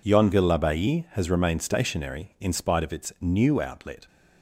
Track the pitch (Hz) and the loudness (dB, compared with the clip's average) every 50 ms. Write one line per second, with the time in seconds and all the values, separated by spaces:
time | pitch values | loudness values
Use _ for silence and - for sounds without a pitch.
0 | _ 101 104 107 107 101 87 98 92 87 85 80 80 78 78 80 92 120 151 170 | _ 6 6 6 6 6 4 4 4 4 2 2 2 0 0 0 -2 -2 -2 -2
1 | 165 _ - - 90 80 92 87 90 85 82 80 - - - 113 120 - - 80 | -6 _ -6 -6 -2 0 0 0 2 0 0 -2 -4 -4 -4 -2 -2 -4 -4 -6
2 | - - 65 76 - - _ _ - 92 87 - - 95 87 82 80 78 82 73 | -6 -8 -10 -12 -14 -16 _ _ -6 -6 -6 -4 -2 -2 -2 -2 -2 -4 -8 -12
3 | - - - _ - 87 90 101 117 147 147 110 71 65 65 - - - 67 - | -12 -14 -14 _ -4 -2 0 2 2 2 0 -2 -4 -6 -10 -14 -16 -16 -16 -16
4 | - _ _ _ _ _ _ _ | -20 _ _ _ _ _ _ _